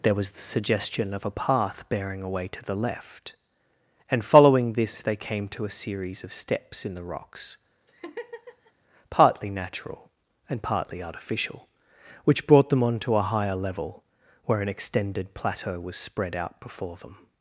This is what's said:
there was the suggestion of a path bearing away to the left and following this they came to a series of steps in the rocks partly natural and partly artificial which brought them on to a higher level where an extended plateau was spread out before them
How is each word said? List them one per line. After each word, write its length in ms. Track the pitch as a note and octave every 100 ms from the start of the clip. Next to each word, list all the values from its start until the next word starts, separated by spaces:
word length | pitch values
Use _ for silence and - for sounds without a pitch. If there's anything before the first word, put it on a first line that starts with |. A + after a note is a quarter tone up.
there 120 | A2
was 160 | G2+ F#2+
the 100 | -
suggestion 720 | - A#2+ G#2 G#2+ - - G2
of 120 | G2
a 60 | G#2
path 560 | - - C3 G2 - -
bearing 360 | G#2 G2 F#2+
away 240 | F#2+ F#2 F#2
to 160 | -
the 120 | -
left 600 | G2+ A#2 E2 - - - - _ _ _ _ _ _ _
and 160 | B2
following 480 | - D3+ C#3+ C3 A#2+
this 300 | A2 A2 -
they 160 | - G#2+
came 320 | - G#2+ G2+
to 160 | -
a 60 | G#2
series 520 | - - G2 F#2 F#2
of 100 | -
steps 520 | - - G#2+ - -
in 100 | G#2
the 80 | F2+
rocks 540 | F2 D#2 - - - - _ _ _ _ E4 A4+ A4+ A4+ B4 _ _ _ _ _ _
partly 400 | - C#3+ - G#2
natural 600 | G2 F2+ - - - - _ _ _ -
and 140 | B2
partly 400 | - G#2 - F2
artificial 680 | E2+ D#2+ - A2 - - _ _ _ _ - -
which 220 | - C#3+ -
brought 240 | D3 C#3
them 140 | C3+
on 160 | A#2+ A#2
to 160 | B2 G#2+
a 60 |
higher 340 | G2 A2 G2+ F#2+
level 480 | F#2+ F2 D#2 - _ _ _ _
where 180 | - A2
an 60 | G2+
extended 680 | G2 - A#2 G2+ F#2+ F#2
plateau 460 | - G#2+ F#2 - F2+
was 160 | F2 -
spread 400 | - - F2+ F2
out 240 | E2+ -
before 360 | - - F2+ E2+
them 280 | - - _ _